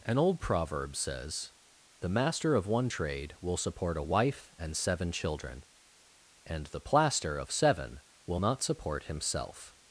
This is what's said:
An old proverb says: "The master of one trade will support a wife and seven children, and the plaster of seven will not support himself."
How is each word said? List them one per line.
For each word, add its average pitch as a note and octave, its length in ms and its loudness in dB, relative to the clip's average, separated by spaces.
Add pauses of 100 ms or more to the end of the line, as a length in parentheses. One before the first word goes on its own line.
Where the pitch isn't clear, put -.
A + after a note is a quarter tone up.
An A#2 140 2
old E3+ 220 4
proverb D2+ 560 0
says: C#2 560 -6 (480)
"The F2+ 100 -2
master C#3 460 2
of G2 120 4
one A#2 220 2
trade D2 520 -4
will F2 160 0
support F2 420 -2
a D2+ 40 -2
wife G2+ 560 0
and D#2+ 180 -6
seven F2 360 0
children, C#2+ 520 -4 (840)
and D#2 220 -4
the C#2+ 120 -6
plaster C#3 560 2
of C2+ 140 -6
seven C2+ 500 2 (260)
will F2 140 0
not G#2+ 240 2
support D#2+ 440 -2
himself." - 720 -6 (140)